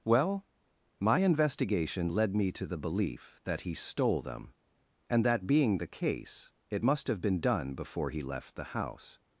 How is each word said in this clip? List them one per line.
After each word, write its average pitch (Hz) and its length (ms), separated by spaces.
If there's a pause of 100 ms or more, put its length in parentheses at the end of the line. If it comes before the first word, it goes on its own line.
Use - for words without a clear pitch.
"Well, 160 420 (540)
my 113 200
investigation 117 920
led 98 280
me 98 160
to 92 140
the 82 120
belief 80 680
that 85 180
he 85 120
stole 101 480
them, 58 320 (560)
and 117 160
that 113 200
being 120 320
the 87 100
case, - 640 (180)
it 98 140
must 139 260
have 101 120
been 95 200
done 76 340
before 78 360
he 73 120
left 67 320
the 73 100
house." - 540 (220)